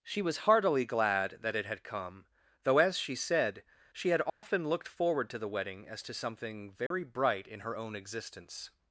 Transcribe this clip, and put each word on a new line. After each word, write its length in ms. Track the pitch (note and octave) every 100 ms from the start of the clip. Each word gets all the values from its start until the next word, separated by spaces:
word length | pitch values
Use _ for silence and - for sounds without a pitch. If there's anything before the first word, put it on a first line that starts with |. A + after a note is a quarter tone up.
She 180 | - G#3
was 240 | F3 D3+
heartily 400 | - A3 G3 C#3
glad 520 | A#2 A#2 G#2+ F#2+ F#2+ -
that 140 | A2
it 100 | G#2+
had 180 | G2+ G#2+
come, 420 | - G#2+ F2+ F#2+ - _ _ _
though, 160 | C3+ C3+
as 180 | F3+ F3+
she 180 | -
said, 480 | B2+ - E3 A#2 G2+ _ _ _
she 160 | - F#3
had 120 | E3 D3+
often 420 | - - F#3+ D3+
looked 180 | D#3+ -
forward 420 | - E3+ D3 A2+
to 80 | A#2
the 100 | G#2+
wedding 380 | G2+ G2 F#2+ G#2+
as 160 | A2
to 100 | -
something 580 | A#2 A#2+ A2+ A2+ G#2+ G2+
very 320 | G2 B2 F3+
bright 440 | C#3+ B2 C3 G2+ -
in 140 | G#2+
her 140 | A2
own 200 | A2+ A2+
existence. 760 | G#2 F#2+ A2+ - - E2+ - - _ _